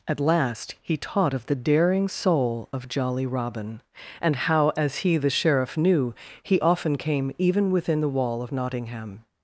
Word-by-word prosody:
At 155 -2 -2
last 145 -6 0
he 160 - -2
taught 175 0 0
of 130 -3 -4
the 145 - 0
daring 170 +9 +3
soul 135 - 0
of 130 -1 -6
jolly 130 0 -2
Robin 120 -4 -5 0.4
and 165 -3 +1
how, 155 +2 +3
as 145 -2 -1
he 175 -4 +2
the 140 -1 +1
Sheriff 135 -1 +1
knew, 155 -8 +3 0.3
he 190 -2 +2
often 165 -2 +2
came 140 -3 -2
even 185 +2 +2
within 165 -4 +1
the 150 - +1
wall 125 -3 -2
of 125 - -8
Nottingham. 120 -5 -6
140 Hz, 170 wpm, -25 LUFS, 125-165 Hz, 0.4 s, daring